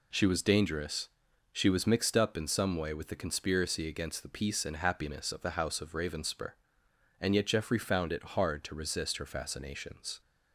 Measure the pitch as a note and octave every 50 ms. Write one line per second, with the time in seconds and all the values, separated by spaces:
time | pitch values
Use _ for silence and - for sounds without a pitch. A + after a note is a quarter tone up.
0 | _ _ - - G#2+ F#2+ F2+ E2+ - - G2+ G#2 G2+ D#2+ D#2 D2+ D2 D2+ - -
1 | - - _ _ _ _ _ _ _ _ _ - - G2+ F#2 F2+ - G#2+ A2+ A2+
2 | - - - A2+ A2 G#2 - E2 D#2 D2 - - G2 G2 F2+ D#2+ D#2 D#2 D#2 D2+
3 | D#2 - E2 - - F2 - - - F#2+ F#2 F#2 F2+ - - - D#2+ D#2+ D#2 -
4 | E2+ D#2+ - - - - - - G#2+ G#2 G2+ - - D#2 D#2 D#2+ E2+ F2+ F2+ -
5 | D#2 D2 C#2+ - - - - - - F2 - F2 D#2+ D2+ - - D2+ D2+ D#2 D#2+
6 | E2+ F2 D#2+ D#2+ D#2+ - - - - - - _ _ _ _ _ _ _ _ _
7 | _ _ _ _ F2+ F#2+ G2+ G#2 G2+ - - A2 G#2+ - B2 G#2 - - G2+ F#2
8 | F2+ D#2 E2+ - - - - - F#2+ E2 D2+ D2 - - D#2+ D2+ D#2 D2+ - F2
9 | D#2+ - - - D#2+ - - C#2+ C#2+ - - C#2 C#2 C2+ C2+ - - - - -
10 | - - - - _ _ _ _ _ _